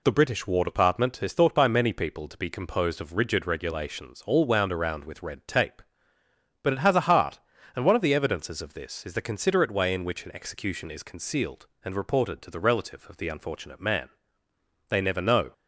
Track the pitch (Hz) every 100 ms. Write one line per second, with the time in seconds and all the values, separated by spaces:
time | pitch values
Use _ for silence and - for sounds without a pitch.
0 | - 113 151 107 - 90 85 - 90 90
1 | 127 - 98 - 170 - 131 117 120 -
2 | 80 - 76 - 87 - - 98 87 80
3 | 80 87 117 101 87 82 85 80 76 -
4 | 62 - - 147 139 110 98 85 82 78
5 | 69 76 80 73 - 131 98 - - _
6 | _ _ _ _ _ _ 143 131 185 180
7 | 175 165 71 - _ _ - - 139 233
8 | 170 143 139 92 - 82 78 - 71 -
9 | - 87 - 104 - 185 160 101 92 92
10 | 90 - 90 98 - - 101 90 - 78
11 | - 87 - 147 87 64 - _ 92 95
12 | 95 135 110 76 - 87 104 117 - -
13 | - 90 82 78 - 78 - 69 101 98
14 | 64 _ _ _ _ _ _ _ _ 104
15 | 95 92 95 120 65 _